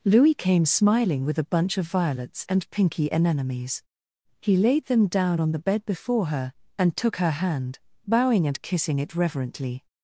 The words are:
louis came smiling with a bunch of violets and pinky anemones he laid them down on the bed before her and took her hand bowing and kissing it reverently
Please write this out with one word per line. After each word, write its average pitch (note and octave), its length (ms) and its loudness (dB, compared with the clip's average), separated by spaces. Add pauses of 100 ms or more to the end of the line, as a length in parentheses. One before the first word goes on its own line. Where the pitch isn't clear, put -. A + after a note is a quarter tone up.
louis B3 300 6
came F3+ 320 2
smiling G3+ 600 2
with D3 120 -2
a D#3 60 -2
bunch F3 340 -2
of F3+ 80 -2
violets D#3 640 -4
and F#3+ 220 0
pinky E3 420 0
anemones C3+ 720 -2 (560)
he F#3+ 180 2
laid A#3+ 300 2
them A3+ 180 4
down F3+ 340 0
on D#3+ 120 0
the D#3 80 -4
bed G3 260 -2
before G#3 440 -4
her C3+ 260 -6 (240)
and F3+ 180 2
took A#3 200 -2
her F3 160 0
hand C#3+ 460 -4 (300)
bowing A3+ 380 2
and C#3 160 -4
kissing D#3+ 360 -4
it C#3+ 160 -6
reverently C3 720 -4 (200)